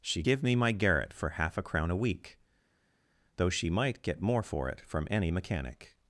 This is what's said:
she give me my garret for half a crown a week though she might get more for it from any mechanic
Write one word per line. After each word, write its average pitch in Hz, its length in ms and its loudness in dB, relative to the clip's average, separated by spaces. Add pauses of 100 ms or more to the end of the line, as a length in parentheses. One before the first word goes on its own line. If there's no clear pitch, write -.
she - 220 -4
give 127 240 2
me 123 120 4
my 120 180 4
garret 95 400 2
for - 180 -4
half - 260 -2
a 101 60 -2
crown 82 280 0
a 90 60 2
week - 420 -4 (960)
though 90 140 2
she - 200 -2
might 117 320 0
get - 200 -4
more 113 200 2
for 69 300 -4
it - 160 -10
from 78 240 -4
any 95 220 0
mechanic 78 640 -6 (140)